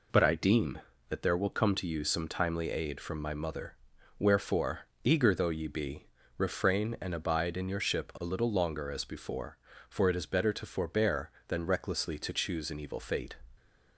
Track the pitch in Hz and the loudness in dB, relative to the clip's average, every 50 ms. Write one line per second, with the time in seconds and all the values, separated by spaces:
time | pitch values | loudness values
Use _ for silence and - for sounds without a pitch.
0 | _ _ - 104 87 76 82 80 - 95 107 117 90 71 60 - - _ _ _ | _ _ 4 6 6 6 4 4 4 4 4 4 4 0 -4 -8 -14 _ _ _
1 | _ _ - - - 90 87 87 101 98 - - 113 104 98 92 - 85 82 76 | _ _ -6 -2 0 0 2 2 0 -2 0 2 2 2 2 0 -2 -2 -2 -2
2 | 76 - - 85 82 80 - - 90 85 82 82 82 80 - 80 82 76 71 - | -2 -2 -2 -2 -2 -4 -2 0 0 0 0 -2 -2 -2 -2 -2 -4 -4 -6 -8
3 | - - 82 76 73 76 76 76 76 78 76 69 69 - - _ - - - - | -8 -6 -6 -4 -4 -4 -4 -4 -4 -4 -4 -6 -8 -10 -14 _ -20 -20 -20 -20
4 | - - - - 101 101 101 101 - - 104 87 76 67 78 - - _ _ _ | -20 -20 -8 2 4 4 4 4 2 0 0 0 2 0 -2 -6 -10 _ _ _
5 | - 120 160 151 131 117 - - 90 85 82 80 78 76 69 78 73 69 73 76 | 2 2 4 6 6 4 4 4 0 0 0 -2 -4 -4 -4 -4 -4 -4 -6 -8
6 | - - _ _ - _ - - 95 90 - - - 95 95 101 107 113 120 - | -12 -20 _ _ -20 _ -4 -2 -2 -2 0 2 2 2 2 2 0 -2 -4 -4
7 | - 92 90 82 78 82 82 80 82 87 85 92 92 92 98 95 - - - 82 | -4 -4 -4 -2 0 0 0 2 0 0 -2 -2 -4 -2 -2 -2 -2 0 -2 -2
8 | 76 - - - 87 87 92 - 117 120 104 95 87 82 78 76 73 71 71 67 | -4 -6 -8 -8 -4 -4 0 0 0 2 4 2 2 2 0 -4 -4 -4 -6 -6
9 | - - 78 71 - - 64 65 58 - - _ _ - - - - _ - - | -6 -8 -10 -8 -6 -6 -6 -4 -6 -8 -10 _ _ -20 -20 -20 -20 _ 0 2
10 | 98 92 85 87 85 - - 92 98 110 104 - - - - - 87 80 - 104 | 4 4 4 0 -2 0 0 2 2 2 0 -2 -8 -6 -4 -4 -4 0 0 2
11 | 110 98 78 69 78 - _ - _ - 87 85 85 82 92 - - 98 85 - | 2 2 2 0 -4 -8 _ -20 _ -4 -4 -2 2 0 0 0 0 -4 -4 -2
12 | - - 78 73 - - - - - - 90 80 78 - 80 76 76 67 58 58 | -2 -4 -4 -4 -4 -4 -4 -2 -2 -2 -2 -4 -4 -4 -6 -6 -6 -6 -6 -8
13 | - - 87 73 62 - - - - - - - _ _ _ _ _ _ _ | -2 -2 -2 -2 -2 -6 -12 -14 -16 -20 -20 -20 _ _ _ _ _ _ _